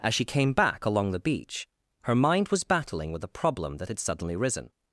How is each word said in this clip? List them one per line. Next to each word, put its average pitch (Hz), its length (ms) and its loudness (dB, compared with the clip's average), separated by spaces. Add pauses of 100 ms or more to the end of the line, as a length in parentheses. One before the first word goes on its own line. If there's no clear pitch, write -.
As 110 120 0
she 127 100 0
came 135 300 2
back - 320 2
along 101 260 2
the 92 80 -2
beach - 460 -4 (380)
her 120 120 2
mind 170 320 4
was 190 160 0
battling 85 480 -2
with 82 100 -6
a - 140 -12
problem 87 400 -2
that 90 140 -6
had 110 100 -6
suddenly 85 380 -4
risen. 98 340 -4 (220)